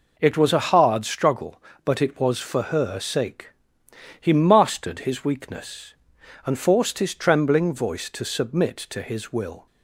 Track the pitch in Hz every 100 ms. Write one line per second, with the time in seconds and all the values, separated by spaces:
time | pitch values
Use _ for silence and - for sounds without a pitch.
0 | _ _ 151 156 151 165 - 180 139 110
1 | 110 - 160 123 82 - - - - 131
2 | 139 - 127 120 - 131 117 156 110 98
3 | - 147 110 - - _ _ _ _ -
4 | - - - 151 170 214 156 - 87 -
5 | - 127 143 139 - - - - - _
6 | _ _ - - - 135 - 202 226 -
7 | 185 - - 151 143 151 175 131 113 85
8 | - - 120 - 120 156 170 - - 101
9 | - 113 - 120 92 82 _ _